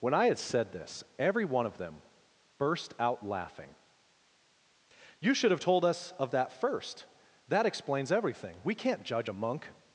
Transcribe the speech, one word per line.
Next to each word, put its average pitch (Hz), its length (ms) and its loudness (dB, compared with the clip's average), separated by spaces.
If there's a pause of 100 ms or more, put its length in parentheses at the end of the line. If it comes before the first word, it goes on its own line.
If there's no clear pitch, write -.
When 127 140 2
I 208 100 4
had 220 140 4
said 113 320 0
this - 320 -12 (160)
every 196 260 2
one 127 220 0
of 95 100 -6
them 80 240 -8 (560)
burst 156 420 -2
out 120 260 0
laughing. 95 500 -6 (1400)
"You 247 160 2
should 220 160 4
have 175 100 2
told 180 240 4
us 175 300 0
of 131 180 -2
that 127 220 0
first, - 520 -4 (440)
that 208 160 4
explains 139 440 -2
everything, 147 540 0
we 170 120 0
can't 226 280 -2
judge 117 260 -2
a 104 60 -4
monk." 113 360 -4 (240)